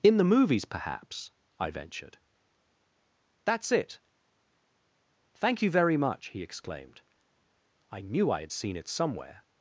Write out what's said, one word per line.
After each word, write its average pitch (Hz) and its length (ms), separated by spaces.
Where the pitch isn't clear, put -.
"In 220 140
the 202 60
movies 185 420
perhaps", - 640
I 80 100
ventured. 76 480
"That's 220 260
it! - 280
Thank 226 300
you 196 80
very 170 260
much!" 139 300
he 92 160
exclaimed. 71 580
"I 98 120
knew 135 280
I 80 100
had 78 120
seen 98 240
it 82 140
somewhere!" 87 560